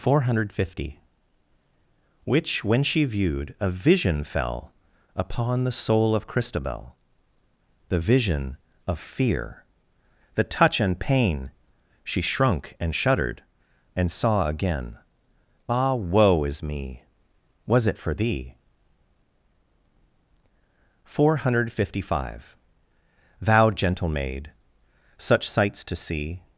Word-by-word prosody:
Four 140 +3 +4
hundred 110 -5 0
fifty 95 -4 -6 1.3
Which 155 +7 +1
when 115 +4 +3
she 145 +2 +3
viewed, 90 - -3
a 100 - -1
vision 90 - +2
fell - - -5 0.4
Upon 120 +7 -2
the 125 - -1
soul 110 -1 +3
of 110 0 -2
Christabel, 120 0 -3 0.9
The 90 - +1
vision 85 - +1 0.3
of - - -2
fear, - - -3 0.7
the - - +3
touch - - +4
and 95 -4 +1
pain! 90 - 0 0.5
She - - -2
shrunk - - 0
and 80 -3 -3
shuddered, - - +1 0.5
and 90 -1 +1
saw 105 0 +3
again 75 -6 -4 0.7
(Ah, 130 +2 +1
woe 95 - +4
is 70 +2 -5
me! 70 -4 -8 0.6
Was 115 0 +4
it - - -2
for - - -4
thee, 65 - -3 2.5
four 150 +1 +2
hundred 120 -2 0
fifty 100 -7 -2
five 65 -3 -11 0.8
Thou 110 0 +6
gentle 90 -3 -1
maid! 70 0 -5 0.7
such - - +3
sights 100 0 +2
to - - -6
see?) 80 +2 0
100 Hz, 110 wpm, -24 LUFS, 75-120 Hz, 2.5 s, Thou